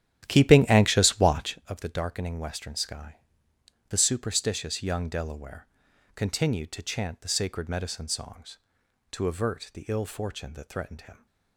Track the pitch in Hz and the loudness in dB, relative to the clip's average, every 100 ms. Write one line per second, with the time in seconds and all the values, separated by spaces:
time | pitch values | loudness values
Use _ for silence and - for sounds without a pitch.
0 | _ _ - 143 135 143 - 110 101 - | _ _ 4 4 10 8 10 6 8 4
1 | 95 - 92 73 - - - - 85 85 | 2 6 4 4 -6 -12 -14 -10 -6 -6
2 | 85 - 87 85 76 - - 73 - 73 | -6 -6 -6 -6 -8 -10 -10 -8 -8 -10
3 | 73 - _ _ _ _ _ _ _ 104 | -16 -20 _ _ _ _ _ _ _ 0
4 | - 127 110 - 110 95 82 - 95 87 | 2 0 -2 -2 -2 -4 -6 -6 -2 -2
5 | 85 82 80 73 69 - _ _ _ _ | -2 -4 -6 -10 -14 -18 _ _ _ _
6 | _ - 101 - 160 98 78 - - - | _ -6 -4 0 0 -2 -6 -10 -8 -6
7 | 87 80 - - 98 - 82 87 90 - | -6 -8 -6 -4 -4 -6 -6 -6 -6 -10
8 | 80 - - - - - _ _ _ _ | -8 -8 -10 -18 -20 -20 _ _ _ _
9 | _ - 95 85 113 - - - 87 110 | _ -4 -4 -2 -4 -4 -14 -14 -6 -4
10 | 104 - 104 - 69 73 71 - - 76 | -4 -8 -8 -8 -14 -14 -12 -10 -10 -14
11 | - - _ _ _ | -18 -20 _ _ _